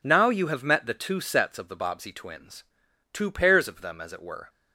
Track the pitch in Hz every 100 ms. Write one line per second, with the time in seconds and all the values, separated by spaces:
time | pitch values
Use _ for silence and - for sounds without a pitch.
0 | 135 170 233 208 170 143 139 151 - -
1 | - 190 - 135 98 - 90 87 87 87
2 | 104 - 90 80 - - _ _ _ _
3 | _ - 208 - 180 190 123 87 90 82
4 | 82 90 87 82 - _ _